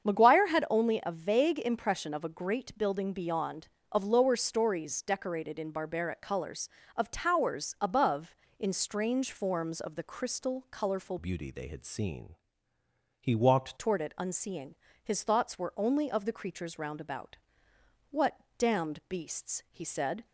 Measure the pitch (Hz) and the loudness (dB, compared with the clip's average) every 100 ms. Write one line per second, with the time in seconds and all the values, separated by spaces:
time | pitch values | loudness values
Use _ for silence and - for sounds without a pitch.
0 | 214 202 226 320 403 311 - 220 226 220 | 0 8 10 10 6 2 2 2 4 2
1 | - 165 165 226 302 294 240 233 220 185 | -2 -4 2 4 4 2 -2 -2 0 -2
2 | 156 151 165 165 180 247 - - 208 196 | -2 -4 -4 -4 -2 -2 -4 -2 -2 0
3 | 196 190 170 165 147 147 - _ _ 208 | -2 -4 -2 0 -2 -6 -14 _ _ -2
4 | 202 240 262 233 - 226 226 180 151 - | 4 4 6 4 0 0 0 0 -4 -8
5 | - 196 185 165 156 151 156 156 156 165 | -2 -4 -2 -4 -4 -6 -6 -6 -4 -2
6 | 170 - - 196 156 - - - - - | -4 -6 -2 -2 -2 -8 -12 -14 -10 -4
7 | 226 - 339 349 208 135 - - 202 247 | -4 -2 2 4 2 -2 -8 -4 0 4
8 | 247 147 165 _ _ _ 196 185 - 208 | 4 2 -6 _ _ _ -2 -2 -2 -2
9 | 220 254 262 - 196 175 165 165 - 156 | 0 0 -2 -2 0 0 -2 -4 -6 -8
10 | - - 247 - 262 262 - - 202 190 | -10 -6 -6 -4 -4 -4 -8 -4 -2 -2
11 | - 185 90 87 71 64 67 73 - - | -4 -6 -4 -4 -4 -8 -10 -10 -10 -4
12 | 101 65 52 82 _ _ _ _ _ _ | -4 -4 -12 -20 _ _ _ _ _ _
13 | _ _ - 113 123 131 127 - 226 196 | _ _ 0 6 6 6 2 -6 0 0
14 | 151 - 180 180 214 180 135 - _ _ | -2 -4 -6 -4 -6 -8 -10 -16 _ _
15 | - 214 - 220 - - 180 - 214 285 | -4 -4 2 2 0 -4 -6 -2 0 0
16 | 294 208 202 - 196 - 170 - 151 151 | 0 -2 -2 -6 -10 -8 -10 -6 -8 -8
17 | 156 131 - - _ _ _ _ _ _ | -8 -8 -10 -20 _ _ _ _ _ _
18 | _ 285 277 - _ _ 233 208 160 151 | _ 0 0 -2 _ _ 2 2 -2 -6
19 | _ 185 147 - - - _ - 165 - | _ -8 -6 -12 -8 -10 _ -12 -8 -2
20 | 139 196 - | -2 -2 -8